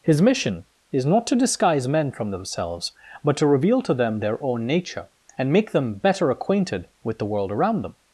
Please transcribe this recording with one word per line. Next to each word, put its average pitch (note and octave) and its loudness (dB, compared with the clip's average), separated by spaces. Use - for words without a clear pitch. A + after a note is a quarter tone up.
His D3+ 4
mission C#3 2
is C3 0
not A3 2
to C#4 2
disguise E3+ 0
men D3 0
from G#2 -6
themselves, F2+ -8
but D3 2
to D3+ 2
reveal E3+ 4
to - -2
them A2+ 0
their A2 -2
own A#2+ -4
nature, F3 -4
and C3 0
make G#3+ 2
them B2+ 0
better F3+ 2
acquainted F3+ -2
with A2+ -4
the A2 -2
world G2+ -2
around F3 0
them. E2+ -10